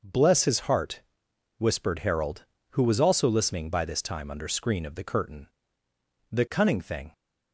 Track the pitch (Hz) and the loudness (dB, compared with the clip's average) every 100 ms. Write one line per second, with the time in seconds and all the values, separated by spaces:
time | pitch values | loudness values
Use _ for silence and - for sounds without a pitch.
0 | 98 127 151 180 - 117 - 117 76 - | -4 4 6 6 2 0 0 0 0 -10
1 | _ _ _ _ _ _ 110 - 104 85 | _ _ _ _ _ _ 0 0 -2 -2
2 | 104 82 76 - _ _ _ - 120 107 | -2 0 -2 -6 _ _ _ 0 2 4
3 | 165 180 131 110 - 90 78 85 82 76 | 4 4 2 2 0 -4 -2 -2 -2 -6
4 | - 78 73 73 76 - 123 95 78 76 | -6 -8 -8 -8 -6 -4 0 -2 -2 -8
5 | - 113 82 76 71 _ _ _ _ _ | -4 -4 -4 -12 -18 _ _ _ _ _
6 | _ _ _ 113 120 - 214 107 - 73 | _ _ _ -2 -2 2 2 0 -4 -8
7 | 76 _ _ _ _ | -10 _ _ _ _